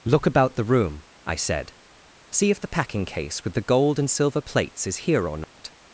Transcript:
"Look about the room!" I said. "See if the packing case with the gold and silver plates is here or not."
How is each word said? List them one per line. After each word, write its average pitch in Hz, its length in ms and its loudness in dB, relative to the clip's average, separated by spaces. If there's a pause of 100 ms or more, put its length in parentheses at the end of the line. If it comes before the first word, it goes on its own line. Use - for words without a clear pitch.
"Look 139 220 2
about 135 300 4
the 120 80 0
room!" 98 400 2 (240)
I 82 80 -2
said. 78 380 -4 (580)
"See 202 180 2
if 101 120 0
the - 100 -10
packing 110 320 -2
case 78 400 -6
with 90 80 -4
the - 160 -2
gold 139 320 4
and 139 100 0
silver 143 300 0
plates - 480 -4
is - 160 -6
here 117 240 2
or 76 80 -4
not." - 360 -12 (220)